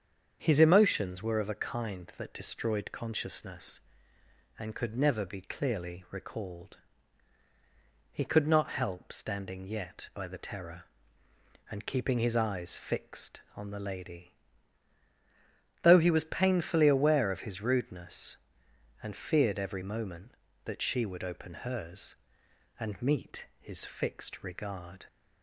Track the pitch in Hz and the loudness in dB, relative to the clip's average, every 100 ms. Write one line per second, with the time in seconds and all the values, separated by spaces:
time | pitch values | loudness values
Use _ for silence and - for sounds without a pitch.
0 | _ _ _ _ - 147 156 185 214 - | _ _ _ _ 4 8 10 10 6 2
1 | 92 90 110 110 101 104 - 120 113 92 | -4 -4 -2 0 -2 -4 -4 -4 -4 -6
2 | 90 - 110 - - - 117 107 98 - | -10 -10 -10 -8 -10 -4 0 -2 -4 -8
3 | 113 110 98 - 98 87 - - _ - | -6 -6 -6 -8 -10 -12 -12 -14 _ -20
4 | _ _ - _ _ - 110 - 110 117 | _ _ -20 _ _ -10 -8 -4 -4 2
5 | 147 110 95 98 - - 139 101 87 87 | 2 2 -4 -6 -10 -4 -2 0 -4 -10
6 | 92 98 - 120 95 87 87 - _ _ | -8 -10 -6 -6 -6 -8 -14 -20 _ _
7 | _ _ _ _ _ _ _ _ _ _ | _ _ _ _ _ _ _ _ _ _
8 | _ - 135 160 147 156 151 - 117 90 | _ -6 4 4 6 4 2 -2 -2 -2
9 | - - - 101 98 92 95 107 90 - | -10 -10 -4 -4 -4 -8 -6 -6 -6 -12
10 | - - 92 90 - 101 87 85 - _ | -14 -8 -8 -8 -8 -8 -8 -12 -16 _
11 | _ _ _ _ _ - - 104 - 127 | _ _ _ _ _ -20 -10 -8 -2 -2
12 | 127 123 117 113 110 95 87 - - 120 | 0 2 2 2 2 -2 -4 -8 -2 -4
13 | - - - - _ - 104 101 101 92 | -2 -8 -8 -12 _ -10 -8 -6 -6 -6
14 | 90 87 87 _ _ _ _ _ _ _ | -8 -12 -16 _ _ _ _ _ _ _
15 | _ _ _ _ _ _ _ _ 170 180 | _ _ _ _ _ _ _ _ 10 10
16 | 170 160 - - 190 185 - 165 151 135 | 8 4 0 0 2 2 2 6 6 6
17 | 147 151 104 95 110 92 107 127 - 90 | 4 4 2 -2 -6 -4 2 0 0 -12
18 | 87 - - - _ _ _ _ _ _ | -10 -10 -10 -14 _ _ _ _ _ _
19 | 110 101 - 156 120 98 98 95 95 113 | -10 -8 2 4 4 2 -4 -4 -4 -4
20 | 104 87 98 _ _ _ - 101 - 127 | -4 -8 -14 _ _ _ -10 -4 -2 0
21 | 107 90 92 87 90 87 127 123 82 90 | -2 -2 -6 -6 -10 -8 -6 -4 -6 -8
22 | - - _ _ _ _ _ - 110 98 | -10 -12 _ _ _ _ _ -8 -6 -2
23 | 123 143 - - - _ - 92 - - | 0 0 -2 -12 -14 _ -10 -8 -8 -4
24 | 110 - - - 95 90 104 95 87 95 | -4 -4 -12 -8 -10 -8 -6 -6 -10 -14
25 | - _ _ _ | -18 _ _ _